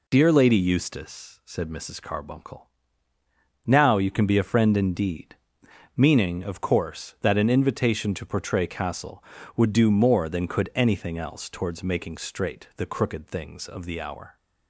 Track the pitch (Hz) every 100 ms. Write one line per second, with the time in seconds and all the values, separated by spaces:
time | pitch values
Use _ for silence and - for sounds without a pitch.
0 | _ 131 160 151 127 110 90 90 - -
1 | 73 - - _ - - 80 80 - 78
2 | - 80 73 73 - - _ _ _ _
3 | _ _ _ _ _ _ - 139 143 104
4 | 98 - 101 101 95 117 110 101 95 87
5 | 98 80 - - _ _ _ - _ -
6 | 143 139 92 87 90 92 - 113 80 -
7 | - _ 107 101 107 127 135 127 123 107
8 | 104 95 - 101 - 101 90 - 92 -
9 | - - - - - - 113 107 110 101
10 | 120 110 80 87 90 - 95 - 120 98
11 | 90 82 78 - - - 90 85 92 87
12 | - 82 - - 90 - - - 92 -
13 | 107 80 78 87 80 - - 90 87 82
14 | 76 71 - _ _ _